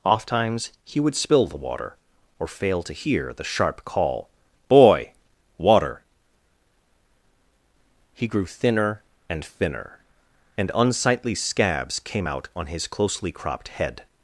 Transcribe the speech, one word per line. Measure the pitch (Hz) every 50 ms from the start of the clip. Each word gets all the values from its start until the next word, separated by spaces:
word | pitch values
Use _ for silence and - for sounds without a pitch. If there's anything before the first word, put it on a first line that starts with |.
| _
Ofttimes | 95 110 117 - - 123 117 113 113 117 117 - - _ _ _
he | - - 147
would | 147 151 139
spill | - - - 151 135 110
the | 78 80
water, | 76 67 64 62 - - - - _ _ _ _ _ _ _ _ _
or | 80
fail | 78 - - 98 98 95 87 82
to | - -
hear | - - 151 127 82 67 64 62
the | - -
sharp | - - - 98 80 - - _
call, | - - 104 85 69 62 57 - _ _ _ _ _ _ _ _
"Boy, | _ 131 139 131 107 87 69 - - _ _ _ _ _ _ _ _ _
water!" | - 80 98 156 98 78 65 58 - _ _ _ _ _ _ _ _ _ _ _ _ _ _ _ _ _ _ _ _ _ _ _ _ _ _ _ _ _ _ _ _ _ _ _ _ _ _ _ _ _ _ _
He | - 120
grew | 110 - 104 95
thinner | - - - - 123 113 107 107 104 107 107 _ _ _ _ _ -
and | - 78 -
thinner, | - - _ 98 82 67 55 - - - _ _ _ _ _ _ _ _ _ _ _ _
and | - 98 92 -
unsightly | 113 120 127 120 - - 127 127 - - 120 101
scabs | - - - - - 107 95 80 69 62 - - -
came | _ - - 110 90
out | 76 69 67 - - _
on | 87 82
his | 76 85 82 -
closely | - - - 107 98 - - - 87
cropped | 78 - - 78 65 - - -
head. | - - 80 67 60 - - _ _ _